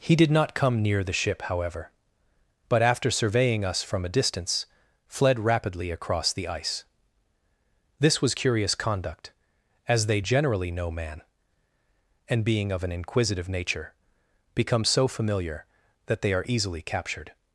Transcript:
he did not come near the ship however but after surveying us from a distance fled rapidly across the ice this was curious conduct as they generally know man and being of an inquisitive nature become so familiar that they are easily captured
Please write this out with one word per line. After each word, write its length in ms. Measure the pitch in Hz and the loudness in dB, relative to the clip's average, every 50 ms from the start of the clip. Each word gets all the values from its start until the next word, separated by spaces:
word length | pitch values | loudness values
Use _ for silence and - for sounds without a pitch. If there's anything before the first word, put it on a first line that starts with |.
| - | 4
he 120 | - 165 | 4 6
did 160 | 156 165 147 | 6 6 6
not 240 | 151 156 156 - - | 6 2 2 0 0
come 260 | - 143 131 120 113 | 0 2 2 2 2
near 220 | 107 104 101 98 95 | 2 2 2 0 0
the 100 | 92 - | -2 -2
ship 300 | - - 104 92 - - | -2 0 -2 -2 -4 -4
however 480 | - 95 87 87 85 85 87 82 - _ _ _ _ _ _ _ _ _ _ _ _ _ _ _ _ | -4 -4 -2 -2 -4 -6 -8 -12 -14 _ _ _ _ _ _ _ _ _ _ _ _ _ _ _ _
but 120 | 123 113 | 2 4
after 300 | 113 120 123 - - 123 | 4 4 2 2 0 -2
surveying 520 | - - 120 110 98 123 131 123 113 107 101 | 0 0 0 2 2 4 4 4 2 0 0
us 200 | 92 90 - - | -2 -2 -4 -4
from 200 | - - 95 90 | -4 -4 -4 -4
a 120 | 87 95 | 0 0
distance 500 | 131 131 - - 92 90 - - - - _ _ _ _ _ _ _ _ | 0 0 0 -4 -4 -4 -4 -4 -4 -4 _ _ _ _ _ _ _ _
fled 340 | _ - - 139 131 131 117 | _ -2 2 2 2 2 2
rapidly 520 | 104 113 117 113 - 107 90 87 90 87 | 2 2 0 2 0 -4 -6 -4 -6 -6
across 420 | 82 - - - 92 82 - - - | -6 -6 -2 -2 -2 0 0 -2 -2
the 140 | 98 87 | -2 -6
ice 380 | 82 87 80 - - - - - _ _ _ _ _ _ _ _ _ _ _ _ _ _ _ _ _ _ _ _ _ _ _ | -6 -6 -6 -6 -6 -6 -6 -12 _ _ _ _ _ _ _ _ _ _ _ _ _ _ _ _ _ _ _ _ _ _ _
this 200 | 139 156 - - | 2 2 2 2
was 140 | - 123 | 0 0
curious 440 | - - - 131 120 110 104 95 - | 0 0 0 2 2 2 0 0 -2
conduct 580 | - - 113 107 95 87 85 80 _ - - _ _ _ _ _ _ _ _ _ _ _ - | -2 -2 -2 -2 -2 -4 -8 -10 _ -20 -20 _ _ _ _ _ _ _ _ _ _ _ 0
as 180 | 120 113 107 | 0 2 2
they 140 | 107 110 104 | 2 0 0
generally 500 | 95 92 123 135 156 139 110 95 92 87 | 2 2 2 2 4 2 0 0 -2 -4
know 220 | 85 87 87 85 | -4 -4 -4 -4
man 320 | 82 82 82 78 76 80 - _ _ _ _ _ _ _ _ _ _ _ _ _ _ _ _ _ _ _ _ - | -4 -6 -6 -8 -10 -14 -18 _ _ _ _ _ _ _ _ _ _ _ _ _ _ _ _ _ _ _ _ -2
and 160 | 127 117 107 | -2 0 2
being 260 | 117 110 107 101 101 | 2 2 2 0 0
of 120 | 95 90 92 | -2 -2 -2
an 80 | 90 | -4
inquisitive 580 | 85 87 87 - - 127 120 101 104 90 87 92 | -4 -6 -6 0 0 2 2 2 0 -2 -2 -4
nature 460 | 95 90 87 - - 82 76 - _ _ _ _ _ _ _ _ _ _ _ _ _ | -4 -4 -2 -4 -6 -6 -8 -12 _ _ _ _ _ _ _ _ _ _ _ _ _
become 320 | - 117 - 127 113 107 | -2 0 2 2 2 2
so 220 | - - 139 131 | 2 4 4 2
familiar 580 | 123 - - 113 107 104 98 90 80 76 78 - _ _ _ _ _ _ _ _ | 2 0 -2 -2 0 0 0 -2 -4 -6 -8 -12 _ _ _ _ _ _ _ _
that 160 | - 113 - | -4 -2 0
they 100 | - 104 | 2 2
are 140 | 95 92 - | 2 2 0
easily 360 | - 123 117 98 98 85 80 | 0 -2 -2 0 -2 -4 -6
captured 500 | - - - 92 82 - - - - - - _ _ _ | -6 -4 -4 -4 -4 -6 -10 -10 -12 -18 -20 _ _ _